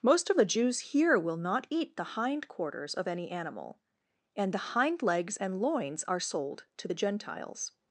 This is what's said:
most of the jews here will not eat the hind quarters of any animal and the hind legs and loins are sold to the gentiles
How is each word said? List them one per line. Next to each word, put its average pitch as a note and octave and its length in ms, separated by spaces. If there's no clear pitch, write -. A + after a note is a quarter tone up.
most E4 280
of F#4+ 60
the D#4+ 80
jews A#3+ 340
here D4 400
will E3 180
not F3+ 320
eat D#4+ 260
the - 220
hind C4+ 300
quarters D3 480
of F#3 120
any F3 220
animal C3+ 480
and G3 200
the - 200
hind D4+ 280
legs F3 340
and F#3+ 240
loins G3+ 460
are F3+ 160
sold C#3+ 420
to - 100
the F3 100
gentiles - 760